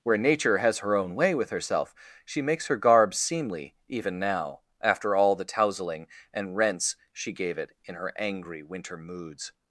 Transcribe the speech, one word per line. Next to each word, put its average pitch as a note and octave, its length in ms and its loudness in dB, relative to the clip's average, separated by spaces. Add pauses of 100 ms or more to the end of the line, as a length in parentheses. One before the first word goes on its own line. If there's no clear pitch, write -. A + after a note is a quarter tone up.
Where A2+ 140 2
nature B2 400 4
has A2 220 2
her G#2 160 0
own F#2 180 0
way E3+ 220 2
with A#2 160 -2
herself, E2+ 420 -2 (320)
she - 160 -4
makes D3+ 260 -2
her C#3 100 0
garb A2 360 6
seemly G#2 640 -4 (120)
even G#2 300 -4
now, F2+ 440 -2 (200)
after G#2 340 2
all G2 200 6
the F#2 100 -8
tousling F#2 640 -2 (260)
and G2 240 -6
rents G#2 380 0 (180)
she - 180 -8
gave F2 280 -4
it D2+ 140 -8 (120)
in F#2 80 -14
her F2 240 -8
angry F2 460 -6
winter F2 340 -12
moods. E2 540 -12 (180)